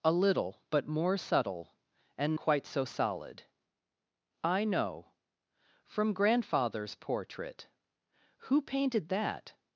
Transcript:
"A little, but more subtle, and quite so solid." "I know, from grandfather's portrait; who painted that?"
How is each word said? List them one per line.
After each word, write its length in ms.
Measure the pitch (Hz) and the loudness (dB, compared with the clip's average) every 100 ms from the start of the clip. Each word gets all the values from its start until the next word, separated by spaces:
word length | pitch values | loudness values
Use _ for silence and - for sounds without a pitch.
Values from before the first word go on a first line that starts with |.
"A 80 | 160 | 4
little, 520 | 175 196 147 92 - _ | 4 4 2 -2 -6 _
but 160 | 151 - | 0 2
more 280 | 156 175 | 0 0
subtle, 580 | 190 - 151 110 90 82 _ _ _ _ - | -2 2 0 2 -6 -12 _ _ _ _ -4
and 180 | 147 156 | -2 0
quite 300 | - 147 - | 2 0 0
so 180 | 147 | -4
solid." 600 | 135 - 117 90 71 62 - _ _ _ _ _ _ _ _ _ | -4 -2 -2 -2 -8 -14 -20 _ _ _ _ _ _ _ _ _
"I 220 | 165 190 214 | 0 0 2
know, 400 | 175 101 80 - _ _ _ _ _ _ _ | 0 0 -4 -14 _ _ _ _ _ _ _
from 300 | _ - 214 | _ -2 0
grandfather's 800 | 196 208 240 - 147 120 107 104 | 2 4 4 2 2 2 -2 -6
portrait; 760 | - - 117 92 - 80 - - _ _ _ _ _ _ _ - | -8 -4 -4 -4 -8 -8 -8 -20 _ _ _ _ _ _ _ 0
who 120 | 294 | 0
painted 480 | 294 269 269 220 160 | 0 -2 0 -2 -2
that?" 460 | 190 180 82 - _ _ | -2 -2 -4 -12 _ _